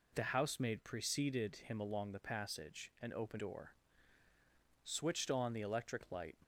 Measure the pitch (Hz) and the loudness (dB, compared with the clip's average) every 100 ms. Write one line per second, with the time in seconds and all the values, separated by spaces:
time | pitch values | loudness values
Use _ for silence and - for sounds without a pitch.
0 | _ - 113 127 147 - 123 107 - 117 | _ -2 2 4 2 2 2 0 -2 -2
1 | - - 143 131 107 - - 110 104 104 | 0 2 2 2 0 -4 -4 -2 2 0
2 | 101 98 - 113 101 - 78 - - - | 0 -4 -2 -2 -2 -4 -6 -10 -12 -8
3 | 120 98 110 107 101 - - - _ - | -4 -2 -2 -2 -4 -4 -10 -16 _ -20
4 | - - - - - - _ _ - - | -20 -20 -20 -20 -20 -20 _ _ -6 0
5 | 151 - - 135 120 113 104 113 - 120 | 2 2 2 4 4 2 2 0 0 -4
6 | - 90 82 - | -2 -4 -4 -8